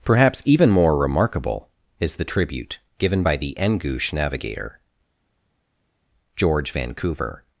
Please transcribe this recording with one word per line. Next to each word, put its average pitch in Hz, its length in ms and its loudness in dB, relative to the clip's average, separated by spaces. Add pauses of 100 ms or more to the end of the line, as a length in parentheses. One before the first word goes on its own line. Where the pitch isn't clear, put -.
Perhaps 127 420 4
even 143 260 6
more 82 260 4
remarkable 69 720 -2 (300)
is - 160 -2
the - 100 -6
tribute 71 540 -4 (180)
given 95 260 0
by 80 140 2
the 71 240 -6
EngUsh 85 540 -2
navigator, 55 680 -6 (1500)
George 78 380 -2
Vancouver. 65 720 -6 (160)